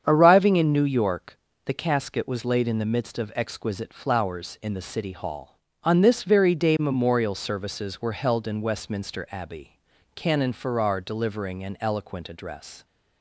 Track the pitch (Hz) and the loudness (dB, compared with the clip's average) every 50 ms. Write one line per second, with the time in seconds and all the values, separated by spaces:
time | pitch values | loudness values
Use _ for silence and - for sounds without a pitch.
0 | _ - 156 151 165 170 180 196 185 208 190 175 160 151 147 143 143 143 135 120 | _ 2 6 8 10 10 10 10 8 6 4 4 4 4 2 2 2 2 2 2
1 | 107 98 90 85 _ - - _ _ _ _ _ _ - 135 - - 165 147 139 | 2 2 0 -4 _ -16 -20 _ _ _ _ _ _ -6 -6 -4 0 0 0 0
2 | - - - - - - 127 117 - 120 123 123 120 117 110 110 107 110 113 120 | 0 -2 -4 -4 -4 -2 -6 -4 -2 0 2 2 2 2 0 0 0 0 0 -2
3 | 113 - - - 113 104 - 123 117 - - - - 113 98 92 113 - - - | -2 -4 -6 -6 -6 -4 -4 -6 -6 -6 -8 -6 -4 -4 -4 -4 -8 -12 -12 -8
4 | - 135 127 117 107 92 90 87 85 - - _ - 113 101 92 90 - - 117 | -2 0 2 2 2 0 -4 -8 -10 -14 -16 _ -8 -6 -6 -6 -8 -6 -8 -6
5 | 101 98 92 - - 85 76 73 67 _ _ _ _ _ _ _ - 165 175 175 | -6 -6 -10 -8 -8 -8 -8 -10 -14 _ _ _ _ _ _ _ 2 4 4 6
6 | 185 226 247 - - 175 214 202 196 180 180 147 175 160 156 156 151 143 139 127 | 6 6 4 4 0 2 2 4 4 2 2 2 2 2 2 2 0 -2 0 0
7 | 123 123 123 120 113 104 95 - - - 104 98 95 98 - - 104 98 92 - | 2 2 2 2 0 -2 -4 -6 -6 -6 -6 -6 -6 -8 -8 -8 -8 -8 -8 -6
8 | - 117 104 - 139 131 117 117 110 110 104 107 107 113 107 - - - 110 101 | -8 -8 -6 -2 0 0 0 0 -2 -4 -6 -4 -2 -4 -4 -4 -6 -8 -8 -8
9 | 98 - - 95 85 _ - 92 87 78 85 78 69 - _ _ _ _ _ _ | -8 -8 -10 -10 -10 _ -10 -10 -10 -10 -12 -14 -16 -18 _ _ _ _ _ _
10 | _ _ _ - - 170 156 147 135 127 117 - - 131 120 117 110 104 98 95 | _ _ _ -6 -2 0 0 2 0 0 -2 -4 -6 -4 -2 0 0 0 -2 -2
11 | 95 - 110 110 113 110 101 107 101 95 90 92 95 98 101 - 113 110 107 104 | -4 -8 -6 -4 -4 -4 -4 -6 -6 -6 -6 -8 -8 -10 -8 -4 -4 -2 -2 -4
12 | - - - 90 82 - 85 - - 85 76 73 - - - - _ _ _ _ | -6 -8 -10 -10 -10 -12 -14 -12 -12 -12 -12 -12 -16 -20 -20 -20 _ _ _ _
13 | _ _ _ _ | _ _ _ _